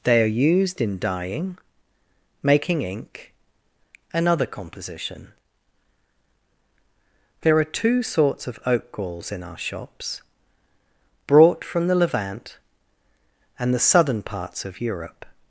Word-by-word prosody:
They 120 -2 +5
are - - +3
used 165 - +2
in 100 -4 -1
dyeing, 95 - -4 0.8
making 145 +3 +3
ink, 95 -3 -10 0.8
and 165 +1 +1
other 170 -4 +3
composition. 90 -5 -10 2.1
There 155 -1 +5
are 155 - +4
two 230 +10 0
sorts 150 - 0
of 115 -3 -8
oak 120 -1 0
galls 90 -3 -7
in 95 -3 -7
our 90 - -13
shops, - - -7 1.1
brought 155 +4 +8
from 170 0 -2
the 180 - +3
Levant, 105 - -2 1.0
and 125 0 0
the 125 - 0
southern 135 - +5
parts 95 -3 -7
of 95 +2 -11
Europe. 90 -9 -6
125 Hz, 115 wpm, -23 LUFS, 100-165 Hz, 2.1 s, brought